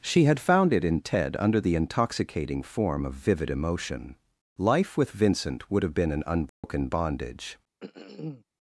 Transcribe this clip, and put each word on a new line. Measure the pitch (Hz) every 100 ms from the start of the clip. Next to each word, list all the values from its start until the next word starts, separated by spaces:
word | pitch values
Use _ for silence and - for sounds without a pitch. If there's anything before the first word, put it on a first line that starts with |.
She | - 175
had | 147 151
found | - 180 185
it | 104
in | 82 82
Ted | - 104 69 -
under | 104 110
the | 92
intoxicating | 82 80 - 117 - - 87 71 69
form | - - 101 71
of | 69
vivid | 67 107 87 73
emotion. | 69 82 87 - 62 65 64 _ _ _ -
Life | 98 147 196 -
with | 135
Vincent | 98 104 90 78 64 -
would | 98
have | 92
been | 76 82
an | 73
unbroken | 76 85 71 _ - 71 67
bondage. | 82 82 69 62 62 - - _ _ - - 196 202 156 131 _ _ _